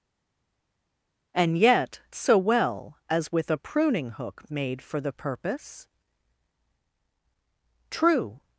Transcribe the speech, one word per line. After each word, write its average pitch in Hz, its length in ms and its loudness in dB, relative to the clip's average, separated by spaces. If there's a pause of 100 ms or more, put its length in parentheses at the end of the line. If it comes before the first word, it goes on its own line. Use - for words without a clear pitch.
(1300)
And 170 240 2
yet 185 440 4 (140)
so 220 240 4
well 180 580 0 (120)
as 160 240 0
with 165 180 -2
a 156 60 2
pruning 226 540 -2
hook 110 380 -10
made 135 320 -4
for 151 200 -6
the 139 120 -4
purpose? - 760 -8 (2000)
True. 190 500 0 (180)